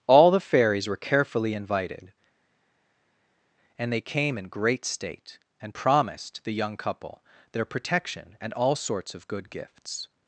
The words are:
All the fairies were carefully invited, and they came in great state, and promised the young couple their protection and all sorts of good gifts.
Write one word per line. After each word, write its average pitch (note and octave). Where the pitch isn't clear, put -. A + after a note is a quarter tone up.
All D3+
the F#3+
fairies G#2+
were G2+
carefully A#2+
invited, F#2+
and A#2+
they A2+
came C#3+
in F#2
great A2+
state, -
and G#2+
promised C3
the A2+
young G#2+
couple -
their A2+
protection -
and A2+
all B2+
sorts -
of F2
good G2+
gifts. -